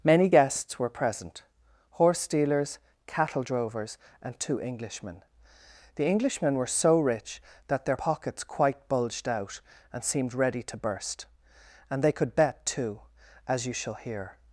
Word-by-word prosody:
Many 165 +5 +7
guests 140 -7 +5
were 120 -1 0
present 115 - -4 0.5
horse 175 0 +4
dealers, 145 -2 +1 0.3
cattle 155 -4 0
drovers, 115 -4 -4 0.2
and - - -10
two - - -2
Englishmen. 120 -4 -9 0.7
The 145 - +1
Englishmen 195 - +2
were 125 -1 0
so 165 +4 +5
rich 120 -7 -2 0.2
that - - -1
their - - +1
pockets - - -2
quite 140 -1 0
bulged 120 -2 -1
out 110 -5 -4 0.3
and 125 - -9
seemed 130 -4 0
ready 125 -2 0
to - - -10
burst; - - -5 0.7
and 135 0 -2
they 150 - +6
could 125 - -2
bet 155 -2 +2
too, 115 - -3 0.4
as 130 -1 -1
you 125 - -4
shall 110 -2 -4
hear. 105 - -10
130 Hz, 150 wpm, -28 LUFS, 120-150 Hz, 0.7 s, Many